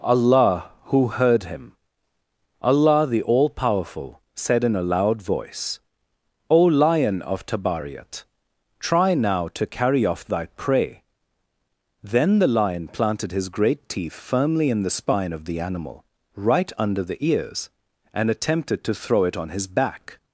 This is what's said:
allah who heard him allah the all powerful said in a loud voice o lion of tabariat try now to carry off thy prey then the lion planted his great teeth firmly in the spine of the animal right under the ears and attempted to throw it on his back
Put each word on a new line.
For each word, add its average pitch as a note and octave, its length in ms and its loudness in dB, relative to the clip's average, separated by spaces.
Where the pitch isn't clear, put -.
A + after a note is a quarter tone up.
allah A#2+ 680 4
who C3 240 2
heard A#2 340 2
him D2 300 -12
allah D3+ 440 4
the A#2 160 0
all C3 280 2
powerful F2 720 -4
said A#2+ 300 0
in A#2 100 2
a F2+ 160 -2
loud G2+ 320 0
voice - 600 -6
o E3 140 6
lion D3 580 2
of F#2 240 -6
tabariat E2 800 -6
try F3+ 340 2
now G2 360 0
to - 160 -4
carry B2 400 0
off F2 180 -2
thy E2+ 220 -4
prey B2+ 480 -2
then C#3 380 2
the F3+ 80 4
lion F#2+ 400 0
planted G#2+ 460 -4
his F#2+ 160 -4
great G#2+ 400 -2
teeth E2+ 240 -6
firmly D3+ 560 -2
in G#2+ 140 0
the F#2 120 -2
spine F#2+ 380 -2
of D2+ 100 -10
the E2+ 160 -6
animal E2+ 460 -8
right B2+ 440 0
under G2+ 260 -2
the F2 160 -6
ears C#3 500 -4
and A2 160 0
attempted D3 560 -2
to A2 80 -2
throw G2+ 320 0
it F2+ 100 -2
on E2 140 -6
his F#2+ 180 -6
back G#2 520 -4